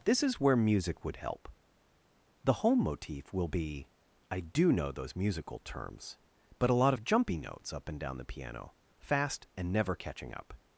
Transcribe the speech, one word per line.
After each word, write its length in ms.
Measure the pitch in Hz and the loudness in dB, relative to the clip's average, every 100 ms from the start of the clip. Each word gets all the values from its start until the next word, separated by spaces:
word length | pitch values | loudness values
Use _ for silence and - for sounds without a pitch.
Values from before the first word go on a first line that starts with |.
This 200 | - 254 | 4 4
is 160 | 285 - | 2 2
where 160 | 139 | 4
music 500 | 123 110 104 87 82 | 6 6 4 2 -4
would 120 | - - | -6 -6
help. 300 | - - - - _ _ _ _ _ _ _ _ | -6 -6 -12 -20 _ _ _ _ _ _ _ _
The 100 | - | 0
Home 300 | - 220 262 | 2 4 4
motif 500 | 104 - - 71 - | 2 -2 -6 -10 -4
will 140 | 92 85 | -2 0
be 400 | 87 78 71 - _ _ _ _ | 0 -2 -6 -12 _ _ _ _
I 80 | 92 | -8
do 320 | 82 143 180 | -4 4 4
know 200 | 101 71 | 4 0
those 240 | 67 65 | -4 -8
musical 440 | 90 104 82 - 58 | -2 -2 -2 -8 -12
terms, 580 | - - 50 - - - _ _ _ - | -10 -10 -10 -12 -16 -18 _ _ _ 0
but 120 | 123 | 2
a 40 | |
lot 200 | 123 131 | 6 4
of 120 | 127 | 2
jumpy 340 | 110 226 240 165 | 2 2 2 -2
notes 360 | 50 50 - | -6 -12 -10
up 160 | 73 - | -8 -8
and 100 | 76 | -6
down 180 | 71 65 | -6 -8
the 80 | |
piano, 500 | 62 - 62 58 50 _ _ _ | -8 -10 -8 -10 -12 _ _ _
fast 480 | - 143 143 - - - | -4 -2 -2 -8 -12 -8
and 160 | 90 | -2
never 220 | 101 92 | 0 0
catching 380 | 87 - - 64 | -4 -8 -10 -12
up. 200 | - - - _ | -12 -14 -18 _